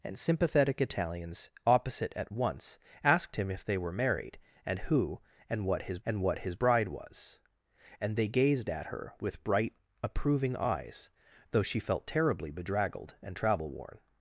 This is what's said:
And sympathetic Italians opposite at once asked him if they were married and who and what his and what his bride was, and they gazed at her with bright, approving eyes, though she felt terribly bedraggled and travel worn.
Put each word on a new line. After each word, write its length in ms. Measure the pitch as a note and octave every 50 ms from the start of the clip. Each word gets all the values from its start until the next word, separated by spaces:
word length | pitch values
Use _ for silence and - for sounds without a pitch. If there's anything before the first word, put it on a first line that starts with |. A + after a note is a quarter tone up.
| -
And 140 | - G2
sympathetic 640 | - - - E3 D#3 F3 D#3 - D3+ C#3 C#3 C3+ -
Italians 680 | C3+ - - - F2 E2 F2 F2 E2+ E2+ E2+ - - - _ - _
opposite 480 | A#2 B2 B2 - B2+ - - A2 - -
at 160 | - - -
once 480 | G#2 A#2 B2+ G#2 C2+ - - - - - _ - - - -
asked 320 | C#3+ D#3 F3 - - -
him 160 | - G2 F#2+
if 120 | F#2+ F#2 -
they 140 | - G2+
were 140 | F#2 F2 E2+
married 480 | F2 G#2 B2+ C3 G2+ C2+ - - - - _ _ _ _ _
and 140 | - F#2+ -
who 420 | - - D#3+ C3+ F#2 C#2+ D#2+ - _ _ _ _ - _
and 160 | A#2 G#2+ G2
what 180 | F#2 F#2 - -
his 160 | - - - _
and 160 | A#2 A2 G2+
what 180 | F#2 F#2+ D#2+ -
his 160 | - F#2+ F2
bride 320 | - B2 B2 A#2+ A#2 G#2+
was, 520 | F2 D2 - - - - - - - - _ _ _ _ _ _ _ _ _ - - - _
and 140 | G2+ G#2+ G#2+
they 120 | A2+ A2
gazed 420 | G2+ A2+ B2 C3 C#3+ C#3+ B2+ G#2+ -
at 180 | D#2+ D2+ -
her 260 | - - - - - - _
with 240 | - G2 - - _
bright, 320 | A2 G2+ G#2 A2+ - _ _ _ _ _ _
approving 540 | - A2 _ - - D3 D3 C3+ C3+ B2+ B2+
eyes, 560 | - - B2 G2 C#2+ B1+ A1+ - - - - _ _ _ _ - - _ _
though 120 | - A2 G2+
she 160 | - - A2+
felt 280 | - - F#2+ - -
terribly 420 | - - D#3 D#3+ D3+ G#2+ - D#2+ D2+
bedraggled 640 | D2 F2 F2 F#2+ G2 G#2 G2+ F#2 - - - - - _
and 140 | - G2 F#2
travel 340 | - - A2 G#2 D#2+ D#2 D2+
worn. 300 | C2 C2 - - - - _ _ _ _